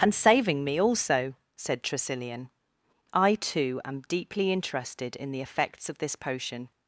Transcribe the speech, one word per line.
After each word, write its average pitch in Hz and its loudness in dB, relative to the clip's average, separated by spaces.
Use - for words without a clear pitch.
"And 208 4
saving 214 4
me 143 0
also," 139 2
said 127 -4
Tressilian. 123 -6
"I 196 6
too 131 -2
am 135 -8
deeply 190 -2
interested 135 -4
in 139 -6
the 131 -4
effects - -4
of 151 -10
this - -4
potion." 127 -8